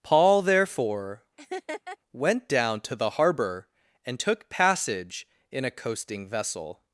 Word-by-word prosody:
Paul, 185 +6 +7
therefore, 115 - +1 0.9
went 245 +6 0
down 110 -2 +1
to - - -7
the 110 -1 -1
harbour 150 - +1 0.4
and 125 0 -6
took 210 +1 -1
passage 185 - +1 0.2
in 135 -1 -4
a 125 - -2
coasting 110 -3 -7
vessel. - - -6
125 Hz, 120 wpm, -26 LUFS, -, 0.9 s, Paul